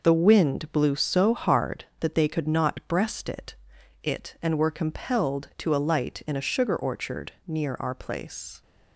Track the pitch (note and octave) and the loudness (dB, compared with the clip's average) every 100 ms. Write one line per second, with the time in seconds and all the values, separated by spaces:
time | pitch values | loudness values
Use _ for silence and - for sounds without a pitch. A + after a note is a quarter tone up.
0 | E3 E3 F3+ A3 D3+ C3+ D3+ D3+ D3 C#3 | 4 6 8 8 6 0 -4 0 0 0
1 | - F3+ G#3 A#3 - C3 C2+ - - _ | 0 2 2 2 2 2 0 -8 -14 _
2 | D#3+ - D3+ - D3+ D#3+ D#3 - _ E3+ | -2 2 0 0 0 0 0 -2 _ -2
3 | A3 - - - - - - - - _ | -2 -4 -10 -10 -12 -20 -20 -20 -20 _
4 | D#3 C3 - - E3 D#3 D#3 - D#3 - | -6 -6 -10 -6 -2 2 0 0 -4 -4
5 | - B3 D3 C#3 - - E3 C#3+ D3 D#3 | -2 0 0 -2 -8 -6 0 0 2 0
6 | B2 - - C#3 - - A#3+ F3 C3+ B2 | -2 -8 -4 -4 -2 0 0 0 -2 -4
7 | - B2+ C#2+ - - D#3 C#3+ B2 B2+ C3 | -8 -8 -10 -14 -6 -4 -4 -4 -6 -6
8 | - F2 - - - - _ _ _ | -8 -8 -8 -14 -14 -18 _ _ _